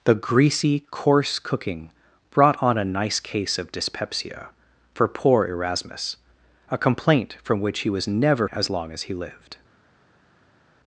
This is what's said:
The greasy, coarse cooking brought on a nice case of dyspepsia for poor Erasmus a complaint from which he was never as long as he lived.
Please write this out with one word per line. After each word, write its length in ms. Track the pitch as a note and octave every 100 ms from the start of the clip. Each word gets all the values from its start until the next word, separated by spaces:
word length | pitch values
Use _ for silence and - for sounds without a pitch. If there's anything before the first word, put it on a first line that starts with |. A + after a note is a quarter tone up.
The 120 | -
greasy, 680 | G#2+ - B2 D3 - D3 C#3+ _
coarse 480 | - D3 C#3+ C#3 -
cooking 540 | - B2+ - E2 D#2+ _ _ _ _
brought 260 | - C#3+ C#3
on 160 | B2+ A2+
a 80 | F#2+
nice 340 | F#2+ G#2+ -
case 380 | - G#2+ F#2+ -
of 120 | E2+
dyspepsia 760 | - - - G#2+ - - - - _ _ _ _
for 140 | - A2+
poor 380 | - C#3+ B2 F2+
Erasmus 720 | F2 F2 F2+ - - - - _ _ _ _ _
a 60 | B2+
complaint 580 | C3+ A#2+ - D3 G2 -
from 180 | - G#2+
which 200 | G#2 -
he 100 | A2+
was 180 | G2 G#2
never 400 | G2+ D3 C3 G#2
as 180 | G#2+ G2+
long 220 | F#2+ D#2+
as 120 | D#2+
he 100 | -
lived. 440 | F2+ E2+ - _ - _ _ _ _ _ _ _ _ _ _ _ _ _